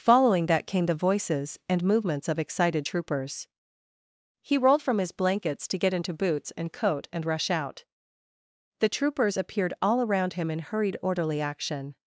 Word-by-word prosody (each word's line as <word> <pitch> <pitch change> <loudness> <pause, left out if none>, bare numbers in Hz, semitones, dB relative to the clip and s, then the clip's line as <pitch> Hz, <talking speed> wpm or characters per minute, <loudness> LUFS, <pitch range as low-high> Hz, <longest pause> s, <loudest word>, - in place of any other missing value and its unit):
Following 235 -8 +6
that 165 -3 +3
came 180 -3 0
the 170 - +2
voices 160 -4 -1
and 180 -1 +1
movements 185 -8 +1
of 160 -1 -1
excited 160 -2 0
troopers. 145 -5 -4 0.9
He 285 - +1
rolled 270 +3 +6
from 250 -6 0
his 185 -3 -1
blankets 185 -5 -1
to 190 - -2
get 185 +1 +2
into 175 0 -2
boots 155 -4 -2
and 165 0 -5
coat 195 -11 -1
and 165 -2 -5
rush 160 -1 0
out. - - -3 1.0
The 220 - +5
troopers 255 -2 0
appeared 190 -1 -2
all 225 +6 +3
around 195 -6 0
him 170 -3 -2
in 160 0 -3
hurried 200 +5 -2
orderly 170 -5 -1
action. 145 -1 -5
180 Hz, 170 wpm, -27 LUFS, 160-205 Hz, 1.0 s, Following